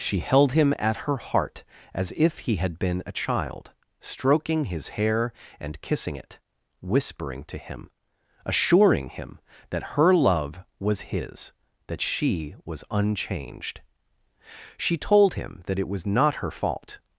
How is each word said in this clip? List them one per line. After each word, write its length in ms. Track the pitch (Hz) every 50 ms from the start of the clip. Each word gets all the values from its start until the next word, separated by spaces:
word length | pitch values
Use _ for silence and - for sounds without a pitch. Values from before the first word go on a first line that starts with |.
She 180 | - - 104 90
held 340 | 78 - 131 135 147 131 127
him 200 | 160 151 143 139 -
at 260 | - 110 110 - -
her 120 | - 143
heart 460 | 127 - - - 104 76 - _ - - _ - - - - -
as 180 | 87 92 90 -
if 220 | - 151 170 - -
he 160 | - - 107
had 240 | 80 90 92 82 -
been 240 | 92 90 90 90 -
a 60 | -
child, 580 | - - - - 123 107 78 65 - - - - _ _ _ _ _ _
stroking 680 | - - - - - 131 143 160 _ - 160 160 147
his 240 | 98 90 80 71 -
hair 420 | - - 107 110 110 113 117 120 _ - - - - _
and 200 | - 76 73 -
kissing 340 | - - 156 147 - - 73
it, 240 | 67 - _ - _ _ _ _ _ _ _ _ _
whispering 640 | - 90 101 135 - - - - 82 69 64 67 69
to 160 | - - 76
him, 320 | - - 69 60 - - _ _ _ _ _ _ _ _ _ _ _
assuring 680 | - - - - - 170 190 214 190 123 71 67 64
him 300 | - - 71 - 80 - _ _ - - - _
that 240 | - 85 - - -
her 180 | 143 156 180
love 500 | 190 175 143 101 90 78 73 71 76 90 - _ _ _
was 220 | 98 104 107 -
his, 520 | - - - 90 67 50 - - - - _ _ _ _ _ _ _ -
that 120 | 82 -
she 560 | - - - - 151 135 101 82 78 73 98 143 _
was 180 | 82 80 73 - _
unchanged. 920 | 110 104 104 104 107 - - - 98 76 69 57 53 52 - - - - - _ _ _ _ _ _ _ _ _ _ _ _ - - - - - - -
She 180 | - - 170
told 380 | 156 - - 208 208 202 190 -
him 300 | - 62 50 50 - -
that 120 | - 95 92
it 100 | 95 71
was 180 | 101 95 85
not 300 | 104 98 117 143 151 -
her 140 | - - 82
fault. 480 | - - - 90 69 - - - - - _ _ _